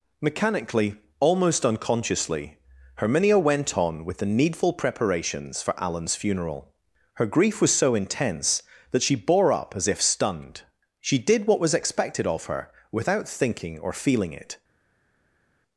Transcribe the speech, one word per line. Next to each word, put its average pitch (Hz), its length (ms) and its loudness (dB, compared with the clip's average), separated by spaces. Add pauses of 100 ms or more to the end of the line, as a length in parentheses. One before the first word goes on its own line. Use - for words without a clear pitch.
(200)
Mechanically, 147 760 0 (220)
almost 175 460 4
unconsciously, 107 920 -2 (380)
Herminia 180 440 4
went 143 380 2
on 80 280 0
with 92 140 -6
the 104 60 -2
needful 156 480 2
preparations 85 880 -2
for - 200 -2
Alan's 85 360 -4
funeral. 85 580 -4 (400)
Her 120 120 0
grief 202 360 2
was 156 100 4
so 131 220 4
intense 98 680 -2 (280)
that 127 120 2
she 139 140 2
bore 165 360 2
up 82 240 -4
as 92 120 -2
if 95 140 -2
stunned; 80 600 -2 (380)
she - 180 0
did 208 280 2
what 214 140 2
was 160 140 2
expected - 520 -2
of 82 200 -2
her 69 240 -6 (220)
without 190 360 -2
thinking 92 500 -4
or 87 140 -6
feeling 107 400 0
it. - 260 -16 (1200)